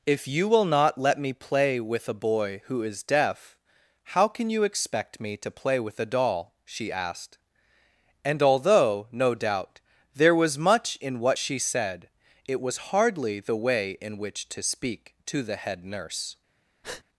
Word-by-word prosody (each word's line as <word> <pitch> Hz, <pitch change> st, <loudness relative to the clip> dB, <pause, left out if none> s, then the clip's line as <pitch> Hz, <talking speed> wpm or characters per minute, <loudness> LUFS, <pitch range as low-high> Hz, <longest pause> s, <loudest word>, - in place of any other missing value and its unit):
"If 145 Hz, -1 st, +1 dB
you 165 Hz, +9 st, +1 dB
will 220 Hz, -1 st, +6 dB
not 150 Hz, -2 st, +4 dB
let 140 Hz, +2 st, +2 dB
me 135 Hz, -2 st, -3 dB
play 140 Hz, 0 st, +1 dB
with 115 Hz, 0 st, -4 dB
a -, -, -3 dB
boy 105 Hz, -2 st, -2 dB
who 130 Hz, -3 st, -3 dB
is 105 Hz, -2 st, -6 dB
deaf, 145 Hz, +7 st, 0 dB, 0.4 s
how 190 Hz, +4 st, +3 dB
can 225 Hz, +1 st, -4 dB
you 220 Hz, -1 st, +1 dB
expect 205 Hz, 0 st, -2 dB
me 105 Hz, -2 st, -7 dB
to -, -, -8 dB
play 135 Hz, -1 st, -1 dB
with 110 Hz, -2 st, -8 dB
a 115 Hz, -, -2 dB
doll?" 125 Hz, -7 st, -1 dB
she -, -, -7 dB
asked; 90 Hz, -2 st, -7 dB, 0.9 s
and 145 Hz, +1 st, 0 dB
although, 135 Hz, -, +5 dB
no 125 Hz, 0 st, +2 dB
doubt, 105 Hz, -5 st, -3 dB, 0.4 s
there 160 Hz, +4 st, +8 dB
was 165 Hz, -4 st, +3 dB
much 210 Hz, +9 st, +4 dB
in 130 Hz, -3 st, -6 dB
what 130 Hz, +3 st, +2 dB
she 135 Hz, -3 st, -2 dB
said, -, -, -2 dB, 0.4 s
it 130 Hz, -1 st, -3 dB
was 125 Hz, -1 st, -5 dB
hardly 150 Hz, -, +2 dB
the 110 Hz, -, -2 dB
way 110 Hz, -5 st, 0 dB
in 105 Hz, -1 st, -10 dB
which 105 Hz, -2 st, -7 dB
to -, -, -8 dB
speak -, -, -3 dB
to -, -, -2 dB
the -, -, -6 dB
head 90 Hz, -2 st, -7 dB
nurse. 100 Hz, 0 st, -7 dB
130 Hz, 170 wpm, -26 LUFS, 105-150 Hz, 0.9 s, there